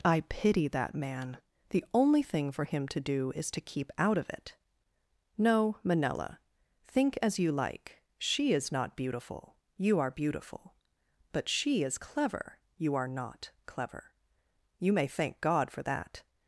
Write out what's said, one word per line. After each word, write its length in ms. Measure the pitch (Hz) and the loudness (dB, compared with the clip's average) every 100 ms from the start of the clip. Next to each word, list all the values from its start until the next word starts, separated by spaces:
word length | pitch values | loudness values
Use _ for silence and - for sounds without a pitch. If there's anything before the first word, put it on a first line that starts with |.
I 180 | 175 165 | 4 2
pity 460 | - - 214 202 147 | 0 0 2 4 2
that 280 | 135 120 | -2 -4
man! 420 | 151 135 131 131 131 _ _ _ | -4 -6 -6 -8 -12 _ _ _
The 160 | 196 - | -2 2
only 300 | 233 277 302 | 4 6 6
thing 280 | 269 160 143 | 4 0 0
for 140 | 135 | -2
him 220 | 143 147 139 | -2 -2 -2
to 120 | 156 | -4
do 320 | 135 139 131 | -2 -2 -2
is 160 | 156 160 | -4 -6
to 100 | - | -8
keep 300 | - 147 143 - | -6 -6 -6 0
out 180 | 190 196 | 2 2
of 120 | - | -2
it! 260 | - - - _ _ _ _ _ _ _ - | -10 -14 -20 _ _ _ _ _ _ _ 0
No, 400 | 220 220 220 208 | 4 4 2 0
Manella! 560 | 180 170 139 - - - _ _ _ _ | 2 2 2 -2 -6 -12 _ _ _ _
think 340 | - 254 269 - | -2 2 2 2
as 160 | 214 196 | -2 2
you 140 | 170 | 0
like, 500 | 143 113 - - - _ _ | 0 -2 -6 -16 -20 _ _
she 360 | - - 285 | -4 0 2
is 180 | 151 - | 2 0
not 240 | 139 123 | -2 -4
beautiful. 640 | - 127 123 - - - _ _ - | -4 -4 -4 -8 -14 -14 _ _ -2
You 220 | 196 190 | 2 4
ARE 120 | 131 | 2
beautiful. 640 | 131 147 - - - - _ _ _ _ _ _ | 0 -2 -2 -8 -16 -16 _ _ _ _ _ _
But 160 | 151 - | -4 -2
SHE 340 | - 285 247 | -2 2 2
is 140 | 135 | 0
clever, 640 | - - - 285 - - - _ _ | -4 -6 -2 -2 -2 -10 -14 _ _
You 180 | 156 | 0
are 120 | 139 127 | 0 -2
NOT 460 | 131 120 - - _ | -4 -8 -10 -18 _
clever. 480 | - - 123 - - _ _ _ _ _ _ _ | -12 -6 -6 -8 -18 _ _ _ _ _ _ _
You 140 | 180 | 2
may 140 | 202 143 | 4 2
thank 340 | - 151 - | 0 -2 0
God 300 | 151 165 131 | 2 2 0
for 160 | - | -4
that! 400 | 139 139 - - _ _ | -4 -4 -6 -16 _ _